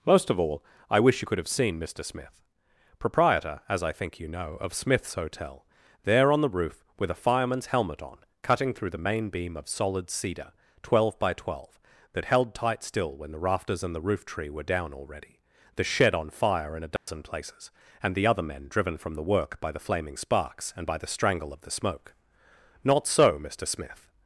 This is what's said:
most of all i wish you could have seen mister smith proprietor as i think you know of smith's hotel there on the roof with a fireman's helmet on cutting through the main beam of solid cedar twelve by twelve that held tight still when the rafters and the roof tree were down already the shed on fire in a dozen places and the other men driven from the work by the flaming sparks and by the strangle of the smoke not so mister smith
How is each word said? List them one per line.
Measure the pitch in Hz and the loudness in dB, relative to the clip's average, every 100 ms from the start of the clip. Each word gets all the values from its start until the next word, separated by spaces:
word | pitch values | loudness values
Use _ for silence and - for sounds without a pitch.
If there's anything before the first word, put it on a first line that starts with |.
most | - 185 - | 8 6 6
of | 95 | 0
all | 80 73 _ - - | 0 -2 _ -20 2
i | 107 | 6
wish | 123 120 | 6 6
you | |
could | - 95 | -2 -4
have | 85 | -2
seen | - 120 82 | 0 0 0
mister | 82 - | -6 -8
smith | - 80 - _ _ _ _ _ _ _ | -10 -12 -16 _ _ _ _ _ _ _
proprietor | 113 - 170 87 78 73 - | 0 4 6 4 0 -10 -4
as | 95 | -2
i | 82 | -2
think | - 90 - | -4 -8 -8
you | 80 | -8
know | 85 82 80 | -6 -8 -6
of | 95 | -6
smith's | - 131 127 - | -6 2 2 0
hotel | - 80 - 73 65 _ _ _ _ | -6 -6 -8 -12 -12 _ _ _ _
there | 95 117 139 | 2 6 6
on | 147 | 4
the | 147 | 2
roof | 90 80 - _ - | 0 -2 -4 _ -6
with | 92 | -4
a | 85 | 0
fireman's | - 127 127 127 - | 2 2 0 -2 0
helmet | 127 95 73 | 0 0 -4
on | 73 - _ _ | -12 -16 _ _
cutting | - 123 135 | 0 2 2
through | - 95 | -2 -6
the | 82 87 | -2 -2
main | 110 110 | -2 -2
beam | 90 87 85 | -4 -6 -8
of | - | -8
solid | - 98 95 87 | -2 -2 -2 -4
cedar | - 101 85 73 _ _ _ | -6 -6 -6 -12 _ _ _
twelve | - 113 110 - | 2 4 4 0
by | 98 | -2
twelve | 85 - 73 65 _ _ _ _ | -2 -6 -8 -12 _ _ _ _
that | 90 | -6
held | - 127 120 | 2 2 2
tight | - 117 110 | -2 -4 -2
still | - 110 82 | -4 -4 -4
when | 69 76 | -6 -10
the | 78 | -4
rafters | 92 95 - 92 | 0 0 -2 -4
and | 90 | -4
the | 82 | -4
roof | 87 101 | -2 -2
tree | - - 73 | -4 -10 -8
were | 76 | -8
down | 73 90 82 | -2 -2 -2
already | 69 71 73 - _ _ _ _ - | -10 -14 -16 -18 _ _ _ _ -4
the | |
shed | 92 - 123 | -2 6 6
on | 87 78 | 6 -4
fire | - 107 90 76 80 | 0 2 2 -2 -8
in | |
a | 80 | -6
dozen | - - 78 | -8 -8 -12
places | - 80 - - - _ - - | -10 -10 -10 -16 -20 _ -20 -6
and | 98 | -2
the | 95 104 | 2 2
other | 98 | 2
men | 80 69 69 | -2 -8 -4
driven | 107 92 80 | -2 -2 -4
from | 85 | -8
the | 76 | -6
work | 80 101 71 - | 0 0 0 -6
by | 80 | -8
the | 76 | -8
flaming | - 90 76 67 | -4 -4 -4 -10
sparks | - 107 76 - - - | 0 0 0 -8 -12 -8
and | |
by | 82 80 | -6 -6
the | - | -6
strangle | - 107 90 76 | -2 0 0 -6
of | 71 | -12
the | - | -12
smoke | - 104 76 - _ _ _ _ _ _ _ | -4 -4 -4 -14 _ _ _ _ _ _ _
not | 131 143 - | 2 2 4
so | - 135 76 | 6 6 6
mister | 73 - | -8 -8
smith | - - - - _ _ | -8 -6 -10 -14 _ _